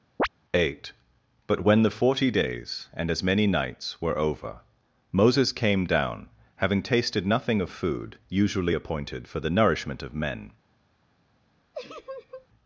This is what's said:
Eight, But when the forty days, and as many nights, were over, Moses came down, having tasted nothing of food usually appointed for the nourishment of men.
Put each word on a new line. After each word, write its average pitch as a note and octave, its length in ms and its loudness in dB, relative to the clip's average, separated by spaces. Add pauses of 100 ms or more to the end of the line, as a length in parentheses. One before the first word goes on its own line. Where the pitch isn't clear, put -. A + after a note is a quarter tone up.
(540)
Eight, - 380 0 (540)
But G2+ 160 0
when G#2+ 200 6
the G#2+ 80 4
forty C3 400 2
days, B1+ 640 -4
and E2+ 160 -4
as E2 120 -2
many G2 240 2
nights, C#2+ 540 -2
were D#2+ 180 -2
over, C#2+ 420 -4 (520)
Moses A#2+ 400 4
came G2 340 0
down, C2+ 420 -2 (280)
having F#2+ 260 0
tasted A#2+ 440 0
nothing A2 340 0
of E2+ 80 -2
food B1+ 480 -6 (140)
usually F#2 440 2
appointed C#2+ 560 -6
for - 120 -6
the D2 100 -4
nourishment E2 540 2
of C2 100 -12
men. B1+ 380 -6 (2250)